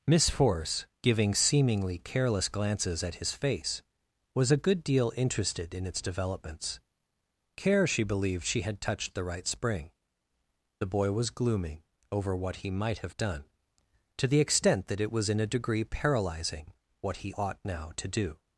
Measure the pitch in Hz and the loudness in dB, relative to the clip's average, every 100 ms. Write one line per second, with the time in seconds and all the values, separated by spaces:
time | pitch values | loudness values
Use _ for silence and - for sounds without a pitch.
0 | - 160 - - 135 85 78 - - _ | 4 4 4 4 4 4 -2 -6 -8 _
1 | 123 113 101 98 - 147 131 104 95 87 | 2 4 4 4 4 4 4 2 0 -6
2 | - 131 127 101 - 101 104 104 95 85 | -4 0 2 2 0 -2 -2 0 -2 -2
3 | 87 - - - 139 95 - - _ _ | -4 -4 -6 -2 -2 -2 -4 -8 _ _
4 | _ _ _ 127 123 143 185 190 - 135 | _ _ _ 0 4 4 4 0 2 2
5 | 117 - 127 - 98 - 87 92 92 - | 2 0 0 0 -2 -4 -6 -6 -6 -4
6 | - 92 92 92 - 78 - - _ _ | -4 -2 -2 -4 -8 -8 -8 -8 _ _
7 | _ _ _ _ _ - 196 202 180 - | _ _ _ _ _ -2 2 4 4 2
8 | 101 98 98 90 - - 90 104 - 107 | 0 0 0 0 0 -2 -2 -4 -4 -2
9 | - - 90 87 - - 120 87 73 _ | -4 -6 -6 -6 -6 -2 -2 -2 -6 _
10 | _ _ _ _ _ _ _ _ 95 101 | _ _ _ _ _ _ _ _ -2 2
11 | 101 104 117 - 120 107 85 78 _ _ | 2 2 -2 0 0 2 -2 -8 _ _
12 | _ 104 98 92 92 90 98 95 110 104 | _ -4 -2 -2 -4 -4 -4 -2 -2 -4
13 | 90 - 110 76 71 _ _ _ _ _ | -8 -4 -4 -4 -10 _ _ _ _ _
14 | _ - 131 147 147 - 202 117 - 98 | _ -4 2 4 4 4 4 2 0 -2
15 | 107 113 104 107 107 127 117 110 110 - | 0 0 2 2 0 -2 0 -2 -2 0
16 | - 135 92 82 82 78 76 - _ _ | 2 2 0 -2 -6 -6 -12 -20 _ _
17 | 98 - 101 - 98 - 101 87 80 - | -6 -4 -6 -4 -4 -4 -6 -6 -8 -8
18 | 95 110 92 78 _ | -4 -2 -2 -4 _